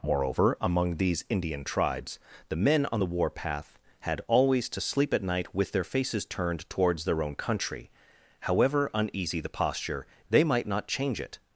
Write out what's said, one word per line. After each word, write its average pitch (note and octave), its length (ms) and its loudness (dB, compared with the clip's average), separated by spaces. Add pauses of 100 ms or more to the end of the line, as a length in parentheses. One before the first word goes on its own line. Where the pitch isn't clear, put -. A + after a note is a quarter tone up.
Moreover D2+ 560 2
among F2 380 2
these F2+ 320 2
Indian D#2+ 340 -2
tribes C#2+ 540 -2 (320)
the - 60 -2
men C#3 360 4
on A2 100 0
the G2+ 60 2
war F2 240 0
path - 480 -6 (240)
had D#2+ 260 -2
always B2+ 420 4
to - 120 -8
sleep - 320 0
at A2+ 100 0
night F2+ 320 -2
with F#2 160 0
their F#2 140 0
faces C3 400 -2
turned F2 440 -4
towards F2 360 0
their E2 180 0
own D2 120 -4
country; - 560 -4 (500)
however C3+ 520 2
uneasy F#2+ 480 -2
the D#2 80 -8
posture, D2 560 -2 (240)
they B2 140 6
might C3+ 240 0
not G2+ 200 -2
change C3+ 320 -4
it. - 200 -10 (160)